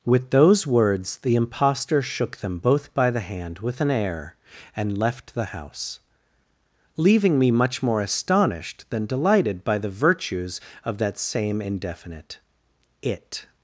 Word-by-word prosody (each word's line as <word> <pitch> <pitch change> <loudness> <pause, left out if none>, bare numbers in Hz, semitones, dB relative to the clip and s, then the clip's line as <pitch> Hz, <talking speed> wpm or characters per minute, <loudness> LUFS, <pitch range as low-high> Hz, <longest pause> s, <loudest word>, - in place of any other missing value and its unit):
With 125 +1 +2
those 165 +8 +7
words 105 -8 +2
the 120 -3 +1
Impostor 140 +5 +1
shook 125 -2 -4
them 90 -3 -6
both 140 +10 +1
by 125 -2 +3
the 120 - -2
hand, 90 -4 -9
with 120 +5 -5
an 145 -2 +2
air, 85 - -3 0.4
and 105 -2 -3
left 115 +4 -3
the 115 -5 -4
house; 75 -2 -9 1.0
leaving 190 -1 +5
me 130 -2 +5
much 125 +2 +1
more 115 -4 +1
astonished 185 - 0
than 110 -1 -3
delighted 130 - +2
by 105 0 +1
the 105 0 -5
virtues 95 - 0 0.2
of 115 -3 -5
that 105 -2 -2
same 105 0 -2
indefinite 90 -5 -8 0.6
"it." - - -6
115 Hz, 145 wpm, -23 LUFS, 100-135 Hz, 1.0 s, those